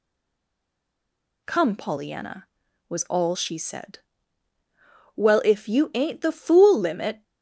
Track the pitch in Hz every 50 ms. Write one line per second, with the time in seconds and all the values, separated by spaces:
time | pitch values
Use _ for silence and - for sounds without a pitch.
0 | _ _ _ _ _ _ _ _ _ _ _ _ _ _ _ _ _ _ _ _
1 | _ _ _ _ _ _ _ _ _ - - 339 339 233 202 - - 208 156 143
2 | 147 147 147 - - - - 196 - _ _ _ _ _ _ _ _ _ 175 175
3 | - _ 175 180 175 170 180 - - - 170 160 - - - - - - - -
4 | _ _ _ _ _ _ _ _ _ _ _ _ _ _ _ _ _ _ _ _
5 | _ _ _ - 202 214 214 220 - 214 214 208 - - 208 269 302 - - 247
6 | 277 330 - - - 320 311 - - - 330 359 392 415 381 226 180 165 156 156
7 | - 208 214 _ _ _ _ _